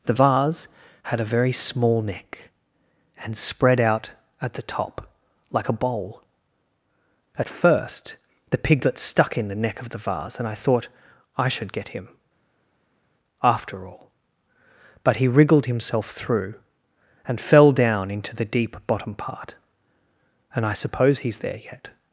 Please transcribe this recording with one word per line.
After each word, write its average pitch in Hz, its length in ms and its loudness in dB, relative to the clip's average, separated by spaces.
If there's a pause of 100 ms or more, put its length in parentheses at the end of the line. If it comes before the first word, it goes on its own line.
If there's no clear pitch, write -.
The 123 80 0
vase 135 580 2 (340)
had 120 160 -4
a 110 140 -2
very 123 200 2
small 117 500 0
neck, - 480 -12 (720)
and 110 140 -8
spread 127 440 2
out 110 300 0 (300)
at 127 120 -6
the - 80 -10
top - 480 -8 (420)
like 107 180 -2
a 113 100 -2
bowl. 107 420 -6 (1160)
At 123 100 -4
first - 680 -2 (340)
the 135 60 2
piglet 135 420 2
stuck - 380 0
in 110 100 -4
the 98 80 -8
neck 107 260 -4
of 123 80 -12
the - 80 -10
vase 101 420 -6
and 120 80 -4
I 107 80 -6
thought 123 320 2 (500)
I 131 120 0
should 107 240 -6
get - 160 -8
him, 101 200 -12 (1300)
after 107 460 0
all, - 220 -20 (920)
but 127 120 4
he 131 120 0
wriggled 147 380 6
himself 117 440 -2
through 101 440 -4 (720)
and 117 140 -4
fell 147 320 8
down 113 380 0
into 104 260 -8
the 113 80 -4
deep 117 320 -2 (100)
bottom 104 280 -4
part - 420 -12 (1000)
and 113 120 -2
I 104 80 -2
suppose 135 460 2
he's 117 180 -6
there - 260 -8
yet." - 300 -20 (200)